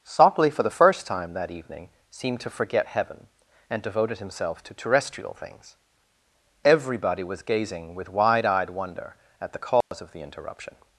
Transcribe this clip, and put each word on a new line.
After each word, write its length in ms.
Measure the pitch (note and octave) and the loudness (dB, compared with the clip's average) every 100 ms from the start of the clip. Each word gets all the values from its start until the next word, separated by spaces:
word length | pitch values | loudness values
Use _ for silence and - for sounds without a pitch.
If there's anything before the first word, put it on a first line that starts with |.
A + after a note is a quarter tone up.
Sopley 480 | - - E3+ F3+ D#3 | -6 8 8 8 2
for 120 | D3 | 2
the 80 | G#2+ | -2
first 380 | - F3+ F#3 - | 6 6 6 -6
time 260 | F#2 F2 | -6 -4
that 180 | F2+ E2+ | -6 -6
evening 380 | E2+ D#2+ D#2 E2+ _ _ | -8 -12 -16 -16 _ _
seemed 320 | - C3 B2 | -8 -6 -4
to 100 | A#2 | -8
forget 360 | - A2+ A2 | -4 0 0
heaven, 420 | - A2 F#2+ - - _ _ _ _ | 0 -4 -4 -8 -20 _ _ _ _
and 140 | A2+ | -6
devoted 360 | G#2 G#2 A2 A2+ | -4 0 0 -2
himself 440 | G2 - F2 E2 | -10 -6 -6 -6
to 100 | - | -14
terrestrial 600 | - A2+ C3+ - - - | -10 2 2 2 -10 -12
things. 420 | - - - - _ _ _ _ _ _ _ _ _ | -12 -16 -16 -20 _ _ _ _ _ _ _ _ _
Everybody 600 | C#3+ D#3 C3 A#2 G2 F2+ | 4 4 2 -4 -2 -4
was 180 | F2+ F#2+ | -6 -10
gazing 540 | - A2 G#2 F2 E2 | -2 -2 -2 -8 -12
with 120 | F2 E2 | -12 -6
wide 380 | F#2+ A2 A#2 | 2 4 4
eyed 240 | A2 F#2+ F2+ | 2 0 -2
wonder 460 | F2+ F#2 F2 - - _ _ | -6 -8 -10 -14 -18 _ _
at 100 | F#2 | -12
the 80 | - | -10
cause 460 | - B2 - - | 0 0 0 -8
of 80 | F2 | -14
the 100 | E2+ | -14
interruption. 540 | D2 D2+ D2+ - - - _ | -14 -12 -14 -14 -18 -20 _